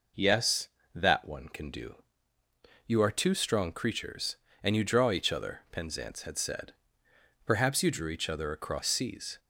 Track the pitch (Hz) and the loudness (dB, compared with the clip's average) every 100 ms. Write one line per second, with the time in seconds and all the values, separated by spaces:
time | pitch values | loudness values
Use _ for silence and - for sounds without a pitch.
0 | _ - 95 113 120 - - _ _ 90 | _ 2 4 4 2 -2 -4 _ _ 2
1 | 92 85 - 71 64 - 73 60 57 - | 4 4 2 -12 -12 -10 -8 -8 -10 -14
2 | _ _ _ _ _ _ - - - 113 | _ _ _ _ _ _ -20 -20 0 4
3 | 104 - - 95 - 110 87 - 117 - | 4 4 0 2 2 2 2 -2 -2 -2
4 | - - - - _ _ 101 107 101 117 | -8 -8 -8 -8 _ _ 0 2 4 4
5 | 127 87 - 69 50 - _ - 80 69 | 4 2 0 -2 -6 -10 _ -8 -6 -6
6 | 57 - 80 78 - - - _ _ _ | -8 -10 -8 -6 -4 -6 -10 _ _ _
7 | _ _ _ _ - 107 131 139 180 139 | _ _ _ _ -2 2 2 2 0 0
8 | 80 78 - 78 76 76 - 71 - - | -6 -4 -4 -2 -4 -6 -4 -4 -2 -2
9 | 123 - - - | -2 -6 -12 -12